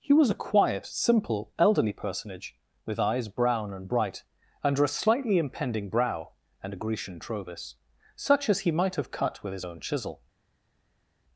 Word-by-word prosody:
He 285 - +5
was 290 -6 +7
a - - -5
quiet, 205 -1 +3
simple, 115 - +1
elderly 170 - +5
personage, 95 -1 -7 0.3
with 110 0 -4
eyes 115 +1 +1
brown 115 -2 0
and 95 0 -10
bright, - - -1 0.4
under 140 0 +2
a 145 0 +2
slightly 220 -3 +3
impending 120 - -2
brow, 115 -7 -1 0.3
and 100 - -6
a 100 - -8
Grecian 105 -3 -5
trovis, 90 - -7 0.4
such 285 -2 +2
as 200 -2 +4
he 190 -3 +1
might 180 +4 +1
have 145 -7 -3
cut - - -3
with 100 - -6
his 95 -2 -6
own 85 -2 -9
chisel. - - -5
115 Hz, 165 wpm, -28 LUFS, -, 0.4 s, was